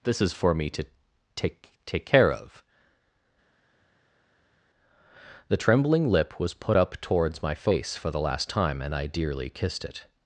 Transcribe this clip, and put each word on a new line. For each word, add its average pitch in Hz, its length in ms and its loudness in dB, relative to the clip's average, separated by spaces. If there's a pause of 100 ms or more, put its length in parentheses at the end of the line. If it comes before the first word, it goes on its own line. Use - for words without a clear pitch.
This - 180 0
is 95 120 2
for 87 220 2
me 76 160 -2
to - 140 -8 (500)
take - 340 -6 (160)
take - 220 -6
care 117 240 6
of.' - 320 -10 (2750)
The 101 80 2
trembling 143 520 4
lip 87 300 2
was 87 160 -4
put - 240 0
up 90 240 2
towards 82 420 0
my 78 120 -2
face - 420 -2
for - 140 -6
the 76 100 -4
last 71 300 -4
time, 73 320 -2
and 73 120 -4
I 71 120 -4
dearly 73 420 -4
kissed - 380 -6
it. - 180 -14 (220)